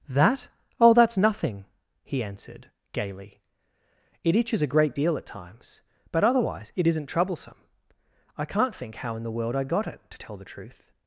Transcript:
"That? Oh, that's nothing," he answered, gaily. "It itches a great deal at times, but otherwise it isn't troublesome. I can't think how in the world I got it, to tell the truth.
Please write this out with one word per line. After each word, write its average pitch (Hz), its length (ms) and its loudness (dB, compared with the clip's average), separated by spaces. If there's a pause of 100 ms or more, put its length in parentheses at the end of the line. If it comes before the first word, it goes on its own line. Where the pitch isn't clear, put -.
"That? 151 380 2 (320)
Oh, 233 140 10
that's 233 240 6
nothing," 160 480 0 (380)
he 131 200 -4
answered, 104 480 -10 (220)
gaily. 98 480 -8 (840)
"It 165 120 2
itches 226 260 0
a 147 60 0
great 151 280 2
deal 151 240 0
at - 80 -10
times, - 560 -16 (300)
but 165 120 0
otherwise 170 520 0
it 165 120 2
isn't 156 180 0
troublesome. - 520 -4 (800)
I 147 80 -2
can't 220 280 -2
think 110 220 -12
how 113 200 -6
in 113 80 -6
the 113 80 -4
world 117 240 -2
I 135 80 0
got 175 220 -2
it, - 140 -10 (100)
to - 80 -18
tell - 200 -12
the 95 80 -14
truth. - 480 -16 (160)